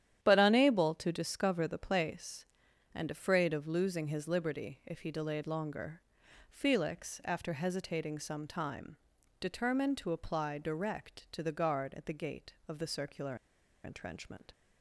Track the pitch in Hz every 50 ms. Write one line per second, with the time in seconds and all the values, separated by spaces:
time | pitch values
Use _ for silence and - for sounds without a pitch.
0 | _ _ _ _ _ 214 202 190 202 208 220 247 269 285 240 190 165 156 160 -
1 | - 175 165 - 165 - - - - 196 180 175 160 156 180 - - - 190 185
2 | 160 151 - 180 - - - - - _ _ _ _ _ _ _ _ _ - -
3 | 165 151 147 - - - 190 180 175 165 156 151 147 160 160 175 185 196 175 165
4 | 151 147 151 151 147 160 170 180 165 160 143 139 117 - 131 - _ - 170 -
5 | - 160 - 160 156 156 151 151 147 156 156 160 156 151 143 - - 151 156 -
6 | _ _ _ _ _ - - - - - - - - 277 269 202 156 156 170 -
7 | - - - - - - 175 170 - 175 165 131 170 185 180 190 - - 175 160
8 | 151 156 151 147 - - 156 151 151 143 - 185 156 143 131 - - - 156 _
9 | _ _ _ _ _ _ _ _ - 180 - - 240 240 254 269 277 277 277 -
10 | - 185 165 160 - - 170 160 151 147 147 147 151 160 156 160 190 214 185 139
11 | - - _ - - _ - - 151 160 147 - 165 160 147 135 135 135 135 151
12 | - - 160 147 - 143 135 - _ - - _ _ - 156 147 165 156 - -
13 | 143 139 - - 143 139 127 110 _ _ _ _ _ _ _ _ - 95 - -
14 | - 90 82 80 - - - - - - - _ _ _ _ _